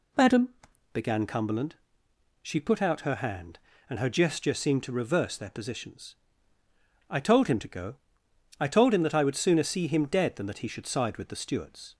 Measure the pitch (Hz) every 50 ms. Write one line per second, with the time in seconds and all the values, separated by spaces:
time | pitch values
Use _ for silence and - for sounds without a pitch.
0 | _ _ _ - 254 247 247 247 247 - _ _ - _ _ _ _ _ _ 120
1 | 113 123 110 107 107 101 - 117 110 104 110 113 135 160 - _ _ _ _ _
2 | _ _ _ _ _ _ _ _ _ - - 156 - - 220 - 202 180 156 -
3 | - 147 131 - 135 117 98 90 85 85 82 - _ _ _ _ _ _ 135 110
4 | 123 127 107 160 175 160 - - - 147 123 - - 151 139 131 - - 123 123
5 | 120 113 160 175 131 104 - - 107 95 _ - 104 113 113 - - 92 - -
6 | - - - _ _ _ _ _ _ _ _ _ _ _ _ _ _ _ _ _
7 | _ _ - 143 - - 226 262 254 - 135 101 - - - 90 87 101 135 _
8 | _ _ _ _ _ _ _ _ _ _ - _ 151 135 - 208 240 262 214 180
9 | 160 151 - 156 143 139 139 - - 190 175 160 151 - - 190 175 139 151 156
10 | 151 139 - 190 180 120 - - 104 101 104 - - 110 - - - - - 143
11 | 123 110 101 - 92 - - - - - 143 104 78 - - - - - -